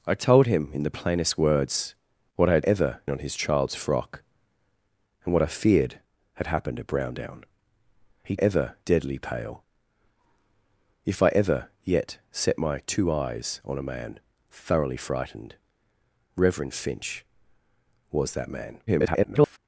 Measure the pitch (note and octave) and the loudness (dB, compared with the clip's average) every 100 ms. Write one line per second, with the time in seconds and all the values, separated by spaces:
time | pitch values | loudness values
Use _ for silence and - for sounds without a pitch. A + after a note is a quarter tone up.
0 | - F#2+ - C3 A#2+ F2 C#2+ C#2+ D2 - | -2 -2 6 6 6 2 0 -4 -4 -2
1 | F2 F2 E2 - D#2 D2 C#2 - - - | -2 0 -2 2 2 2 0 -4 -8 -16
2 | _ _ _ - F2 E2 E2+ G2+ D2 - | _ _ _ 0 4 4 2 2 0 -2
3 | - C#2 C#2+ - - D2 C2+ - - C2 | -8 -6 -6 -6 -2 0 0 -4 -2 -2
4 | - - _ _ _ _ _ _ _ _ | -4 -18 _ _ _ _ _ _ _ _
5 | _ _ - E2+ D#2 - A2+ F#2 B1+ - | _ _ 0 2 2 2 4 4 2 -6
6 | _ _ _ - - D#2+ C#2 A#1+ A1 C#2 | _ _ _ -10 -4 -4 -4 -10 -4 -4
7 | B1+ A#1+ A#1 - - _ _ _ _ _ | -2 -6 -10 -14 -20 _ _ _ _ _
8 | _ _ - G2 G#2 F2+ B1 - - E2+ | _ _ -8 0 2 2 0 -6 2 2
9 | C#2 C2 - A#1+ A1+ - _ _ _ _ | 2 -8 -6 -6 -8 -12 _ _ _ _
10 | _ _ _ _ _ _ _ _ _ _ | _ _ _ _ _ _ _ _ _ _
11 | - G2 F2+ G2+ F#2+ C2+ - _ - E2+ | -6 2 4 4 2 -2 -4 _ 0 0
12 | - - _ - - - D#2 C#2 - - | 0 -12 _ -4 -2 0 -2 -4 -4 0
13 | F2 D#2 C2 A#1 - - - C#2 C2+ B1+ | 0 0 -2 -6 -10 -12 -8 -6 -6 -8
14 | A1+ A1 _ _ _ - - E2 C#2+ B1+ | -10 -14 _ _ _ -20 0 2 2 -4
15 | - C2 C2 A1 A1+ - _ _ _ _ | -4 -4 -4 -10 -18 -20 _ _ _ _
16 | _ _ _ - F#2 F2+ C#2 - C#2+ B1+ | _ _ _ 2 2 2 -6 -6 -6 -6
17 | - - _ _ _ _ _ _ _ _ | -10 -12 _ _ _ _ _ _ _ _
18 | _ D2 C2+ - C#2 C2+ A#1 - - E2 | _ -4 -2 -4 -8 -10 -12 -10 0 2
19 | F2 - G2+ G2 D3 - | 2 2 2 4 4 2